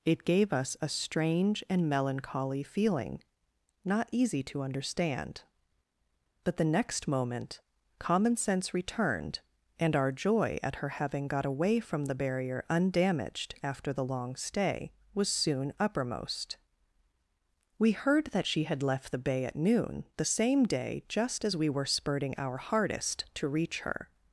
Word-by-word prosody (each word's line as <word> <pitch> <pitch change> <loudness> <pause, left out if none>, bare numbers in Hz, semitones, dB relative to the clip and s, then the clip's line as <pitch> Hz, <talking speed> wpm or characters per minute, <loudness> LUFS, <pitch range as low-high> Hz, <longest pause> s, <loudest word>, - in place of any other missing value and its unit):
It 165 +1 +2
gave 195 +4 +5
us 130 0 0
a 155 - -2
strange 170 +8 +1
and 180 -3 +3
melancholy 135 -1 -1
feeling, 210 +8 0 0.6
not 205 +5 +1
easy 235 - +2
to 140 +2 -6
understand. 135 +3 -3 1.0
But 180 - -1
the 170 - +3
next 170 +9 +1
moment 125 -4 -2 0.4
common 210 +8 +4
sense 195 -5 +1
returned, 180 0 -1 0.4
and 165 -2 +3
our 135 -1 +3
joy 195 +10 +2
at 135 - -3
her 145 - -4
having 140 0 -3
got 140 -1 -1
away 170 +12 +2
from 165 -9 -3
the 135 -1 -2
Barrier 130 -1 -2
undamaged 175 -1 +1
after 140 0 -4
the 135 -1 -2
long 130 -1 -4
stay 170 +1 -2 0.2
was 200 -1 +1
soon 145 -8 +2
uppermost. 170 -12 -2 1.2
We 220 +1 +6
heard 280 +8 +3
that 200 -10 0
she 155 -2 +2
had 155 -3 -2
left 135 -1 -1
the 135 - -2
bay 130 0 0
at 125 - -5
noon 210 +9 +2
the 155 - -1
same 250 - +5
day 130 - -2
just 230 +4 0
as 210 -5 +1
we 155 -1 +2
were 140 -1 -1
spurting 140 -1 0
our 130 -2 -4
hardest 220 - 0
to 155 - -2
reach 160 +4 -1
her. - - -5
155 Hz, 150 wpm, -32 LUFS, 135-195 Hz, 1.2 s, We